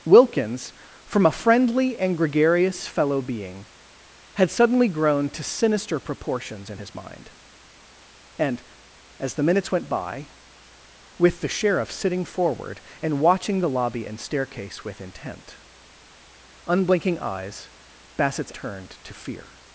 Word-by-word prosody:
Wilkins, 125 - +6 0.3
from 205 -5 +4
a - - +3
friendly 245 +3 +3
and 185 -2 0
gregarious 165 +4 +2
fellow 140 -2 0
being, 100 -6 -9 0.7
had 190 -3 +4
suddenly 240 +3 +4
grown 150 -5 +1
to 155 - -9
sinister 210 -6 0
proportions 125 -7 -7
in - - -11
his - - -14
mind. - - -15 1.1
And, - - -2 0.6
as 135 - -4
the 145 - -3
minutes 185 +5 +2
went 180 -2 -1
by, - - -5 0.9
with 175 0 +3
the - - -3
sheriff 205 -5 0
sitting 180 -1 -2
forward 175 0 -3 0.2
and 155 -3 -1
watching 185 +5 +3
the 175 -3 +1
lobby 120 -3 -2
and 110 +1 -11
staircase 135 -9 -6
with 100 -2 -10
intent, 95 -2 -14 1.1
unblinking 180 0 +2
eyes, 95 +1 -8 0.5
Bassett's - - -2
turned 95 -2 -11
to - - -14
fear. - - -13
165 Hz, 130 wpm, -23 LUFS, 125-190 Hz, 1.1 s, Wilkins